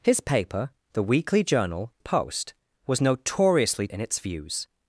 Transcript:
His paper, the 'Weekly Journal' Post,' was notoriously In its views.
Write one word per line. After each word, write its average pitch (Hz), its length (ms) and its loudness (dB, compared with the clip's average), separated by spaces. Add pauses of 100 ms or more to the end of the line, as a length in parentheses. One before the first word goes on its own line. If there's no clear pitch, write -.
His 247 160 4
paper, 110 520 -2 (220)
the 107 100 0
'Weekly 160 400 2
Journal' 101 540 -2
Post,' - 560 -4 (320)
was 131 160 0
notoriously 131 880 2
In 95 120 -10
its - 180 -6
views. 82 500 -8 (200)